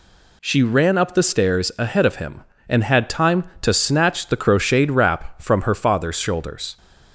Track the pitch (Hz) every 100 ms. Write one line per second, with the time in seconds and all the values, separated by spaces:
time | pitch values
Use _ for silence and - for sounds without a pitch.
0 | _ _ _ _ - 139 120 123 170 190
1 | 180 - 175 - 95 90 90 - 117 202
2 | 139 - 73 - - _ - 120 107 131
3 | 110 - 165 175 175 - - - - 147
4 | 170 - - - - 101 - 127 143 131
5 | 104 82 - - - 104 113 101 120 95
6 | 82 - - 85 76 - - - - -
7 | -